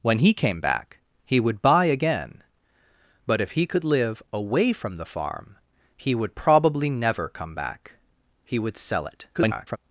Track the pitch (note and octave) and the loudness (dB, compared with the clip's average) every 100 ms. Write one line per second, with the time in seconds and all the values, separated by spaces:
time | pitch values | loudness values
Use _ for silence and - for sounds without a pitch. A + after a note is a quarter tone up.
0 | A#2 A2+ F3 A3 A#2+ E2+ D2 A#1 - - | 2 4 4 4 -2 0 -2 -2 -6 -20
1 | _ _ _ B2+ A#2 G#2+ C3+ E3 F3 C3+ | _ _ _ 0 0 0 4 4 2 0
2 | D#3 A#2+ B1+ - _ _ _ _ _ _ | 0 -2 -6 -16 _ _ _ _ _ _
3 | _ _ - A2 G2 D#3 E3+ F3 D#3 C#3+ | _ _ -2 0 0 -2 0 -2 0 0
4 | A#2 A2 - G#2 G2+ C3+ B3 A3+ G#2 F2 | 0 -4 -8 -6 -2 0 0 -2 -6 -8
5 | - - D2 - - G#2 _ _ _ _ | -8 -6 -6 -6 -14 -20 _ _ _ _
6 | C3+ A#2+ G#2+ - - D#3 D#3 D3 D3 B2+ | -2 0 -2 -2 4 6 6 2 -2 0
7 | A2+ A2+ D#2+ - E2 D#2+ C2 - - _ | 0 -2 -6 -8 -10 -8 -8 -10 -18 _
8 | _ _ _ _ _ A#2+ A2 - - F#2 | _ _ _ _ _ -4 -2 -4 -4 -4
9 | D2 _ - - A2+ - - A2+ _ | -4 _ -10 0 0 0 -8 -12 _